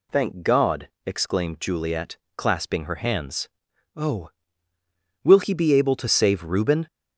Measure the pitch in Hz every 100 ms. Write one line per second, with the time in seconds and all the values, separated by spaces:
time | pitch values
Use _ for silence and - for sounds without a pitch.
0 | _ 143 113 90 82 127 113 76 - _
1 | - - - 95 85 80 - 85 80 82
2 | 82 - _ - 117 85 - 87 78 82
3 | 117 98 69 - - _ _ _ _ -
4 | 151 110 80 _ _ _ _ _ _ _
5 | _ _ 147 196 202 165 160 139 135 135
6 | 113 - 104 101 82 95 113 151 160 _
7 | _